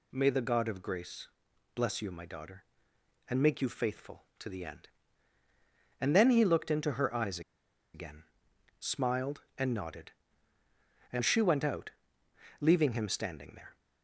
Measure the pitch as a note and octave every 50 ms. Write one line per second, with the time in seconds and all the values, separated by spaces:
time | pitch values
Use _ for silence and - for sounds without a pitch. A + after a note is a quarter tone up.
0 | _ _ - C3 C#3 C#3 B2 C3 A#2+ A#2+ A#2+ A#2 A2+ A2 G2 F#2+ F#2 G#2+ F#2+ F2+
1 | F2 - - - - - _ _ _ _ _ _ _ _ _ A#2 A#2+ G#2+ - -
2 | A2 G2 F2+ E2 F2 E2 F2+ D#2+ D#2 - G2 G2 _ _ _ _ _ _ _ _
3 | _ _ _ _ _ - B2 C3 C#3 D3+ D3 - C3+ A#2+ - - B2 A2 G#2 -
4 | - - F#2+ - _ _ _ _ - G#2 F#2 F#2 F2 D#2 D2 - - - _ _
5 | _ _ _ _ _ _ _ _ _ _ _ _ _ _ _ _ _ _ _ _
6 | B2+ C#3 D3 F#3+ A#3+ C4 B3 A#3 A3+ F#3 E3+ D#3+ - - D#3 D3+ D3 D#3 A#2+ A2+
7 | C#3+ A#2 - A#2+ A2+ G2+ F2+ E2+ E2+ _ _ _ _ _ _ _ _ _ - D#2
8 | - D2+ D2+ D2+ - _ _ _ _ _ _ _ _ _ _ _ - - - -
9 | C3 B2 B2 B2+ C3 C#3 D3 - _ _ _ - C3+ C3 A#2+ G#2 E2+ E2 - E2+
10 | - - _ _ _ _ _ _ _ _ _ _ _ _ _ _ _ _ _ _
11 | - _ - B2 A#2 - - A3+ A3 F#3 D3+ C#3+ D3+ D3 G#2+ E2 - - _ _
12 | _ _ _ _ _ _ _ _ - - - _ D3 D#3 F3+ D#3 D#3 C3 G#2+ A#2
13 | G#2+ G2 - - A2+ F#2 E2 C#2+ D2 - - - - - _ _ _ _ _ _